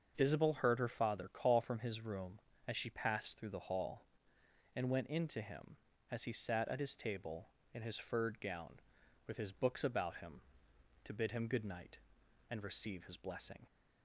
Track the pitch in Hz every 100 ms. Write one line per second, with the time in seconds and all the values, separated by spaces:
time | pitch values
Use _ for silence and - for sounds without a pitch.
0 | _ - 139 151 156 147 123 120 120 -
1 | 110 101 - - 127 120 - 120 120 110
2 | 110 98 92 95 - - - 117 120 -
3 | 113 107 - - 110 95 - 95 73 -
4 | - _ _ _ - _ _ 131 127 131
5 | - 160 160 113 98 82 - - _ _
6 | _ 117 - 110 - 113 110 131 143 -
7 | 117 98 82 82 - _ _ - 110 107
8 | - 117 113 104 101 87 82 - - -
9 | - - - 113 104 - 127 - 139 110
10 | 87 - 82 87 - - - - - -
11 | - 107 110 117 113 123 104 90 - -
12 | - - - - - 113 101 - 113 92
13 | 92 90 95 90 - - - _ _ _